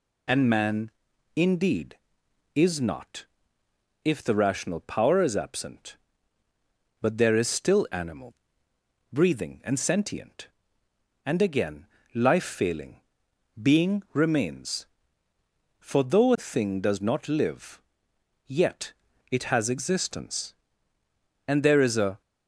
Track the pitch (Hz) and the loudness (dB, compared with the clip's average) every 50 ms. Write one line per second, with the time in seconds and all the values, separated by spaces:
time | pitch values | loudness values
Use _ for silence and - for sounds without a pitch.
0 | _ _ _ _ _ - 127 139 135 120 113 107 107 107 107 107 110 110 _ _ | _ _ _ _ _ 0 2 2 4 4 4 2 2 0 -2 -4 -6 -8 _ _
1 | _ _ _ _ _ _ _ 156 175 185 185 170 185 185 127 85 71 64 - _ | _ _ _ _ _ _ _ 0 2 2 2 2 2 0 0 -2 -4 -10 -18 _
2 | _ _ _ _ _ _ _ _ _ _ _ 143 165 185 165 151 127 104 80 64 | _ _ _ _ _ _ _ _ _ _ _ 2 2 2 2 0 -2 -2 -2 -4
3 | - _ - - - _ _ _ _ _ _ _ _ _ _ _ _ _ _ _ | -10 _ -18 -18 -18 _ _ _ _ _ _ _ _ _ _ _ _ _ _ _
4 | _ 151 151 - - - 107 104 104 98 92 - - 92 85 82 _ - - 110 | _ -2 -2 -2 -2 0 2 2 2 2 0 -2 -6 -8 -8 -8 _ -6 -2 0
5 | 110 135 175 196 185 139 101 92 73 65 - - - 71 62 - _ - - _ | 2 2 4 2 2 0 0 -2 -4 -6 -10 -12 -12 -12 -16 -16 _ -20 -20 _
6 | _ _ _ _ _ _ _ _ _ _ _ _ _ _ _ _ _ _ _ _ | _ _ _ _ _ _ _ _ _ _ _ _ _ _ _ _ _ _ _ _
7 | - 110 110 110 117 113 110 110 117 - - - - - 190 208 - - - 90 | -4 -4 2 4 4 4 4 2 2 0 -4 -2 0 2 2 2 2 -2 -4 -6
8 | 85 82 76 131 127 120 _ _ _ _ _ _ _ _ _ _ _ _ _ _ | -6 -8 -10 -14 -16 -18 _ _ _ _ _ _ _ _ _ _ _ _ _ _
9 | _ _ - 131 175 185 151 107 90 71 67 - - 95 135 139 - - 160 - | _ _ 0 2 2 2 2 0 -6 -10 -10 -10 -4 -4 -4 -2 0 0 0 0
10 | 202 - - - - - _ - - _ _ _ _ _ _ _ _ _ _ _ | 0 -4 -8 -10 -12 -14 _ -20 -20 _ _ _ _ _ _ _ _ _ _ _
11 | _ _ _ _ _ 135 160 180 208 190 147 123 92 78 76 76 - _ _ _ | _ _ _ _ _ -4 0 0 0 0 2 0 -2 -2 -6 -14 -20 _ _ _
12 | _ _ _ 117 117 131 160 180 - - - - 107 90 82 78 69 65 - _ | _ _ _ 2 4 4 4 2 0 -6 -4 -2 -2 -2 -2 -4 -8 -14 -18 _
13 | _ _ _ _ _ _ _ _ _ _ _ 110 107 135 147 160 170 190 202 202 | _ _ _ _ _ _ _ _ _ _ _ -2 2 4 4 4 4 2 -2 -4
14 | - _ _ 135 156 160 156 147 107 82 69 65 64 - - - - _ _ _ | -6 _ _ 0 0 2 2 0 -2 -4 -8 -12 -10 -10 -10 -10 -10 _ _ _
15 | _ _ _ _ _ _ _ _ _ _ _ _ _ _ _ _ _ - - 139 | _ _ _ _ _ _ _ _ _ _ _ _ _ _ _ _ _ 0 0 0
16 | 135 127 170 202 240 254 247 - - - - 131 104 101 95 95 92 104 101 92 | 2 4 2 4 4 4 2 0 -2 -6 -4 -2 -2 -2 -2 -2 0 -2 -2 0
17 | 98 110 131 156 - - 151 156 117 82 69 - - - - - _ _ _ _ | 0 -2 -2 -2 -4 -4 -2 0 0 -2 -2 -8 -16 -20 -20 -20 _ _ _ _
18 | _ _ _ _ _ _ _ _ _ _ 131 151 175 - - _ - - _ _ | _ _ _ _ _ _ _ _ _ _ 0 0 0 0 0 _ -16 -16 _ _
19 | _ _ _ _ _ _ - 127 - - 131 120 104 113 127 135 - - 185 180 | _ _ _ _ _ _ -4 -4 0 2 0 2 2 0 -4 -4 -2 -4 -2 -2
20 | - - - 80 62 - - - - - _ _ _ _ _ _ _ _ _ _ | -4 -6 -8 -10 -10 -8 -10 -10 -10 -10 _ _ _ _ _ _ _ _ _ _
21 | _ _ _ _ _ _ _ _ _ - 143 147 135 147 147 143 135 123 110 113 | _ _ _ _ _ _ _ _ _ -2 -2 2 4 4 4 6 4 2 2 0
22 | 101 98 95 - _ _ _ _ _ | 0 0 -2 -8 _ _ _ _ _